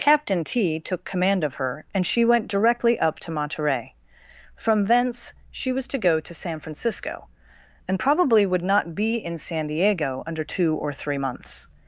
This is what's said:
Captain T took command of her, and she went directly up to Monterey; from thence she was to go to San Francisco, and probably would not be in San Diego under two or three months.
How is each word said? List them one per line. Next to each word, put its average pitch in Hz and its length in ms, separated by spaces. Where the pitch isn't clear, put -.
Captain 285 420
T 165 360
took - 260
command 185 380
of 139 120
her, 135 380
and 185 140
she 233 180
went 226 220
directly 233 520
up 160 200
to - 100
Monterey; 147 640
from 214 300
thence 240 480
she - 200
was 254 180
to 262 100
go 170 200
to 165 140
San 160 260
Francisco, - 680
and 190 120
probably 269 480
would 180 160
not 180 320
be 220 220
in 170 200
San 156 300
Diego 156 580
under 156 180
two 160 320
or 151 160
three 143 280
months. 135 500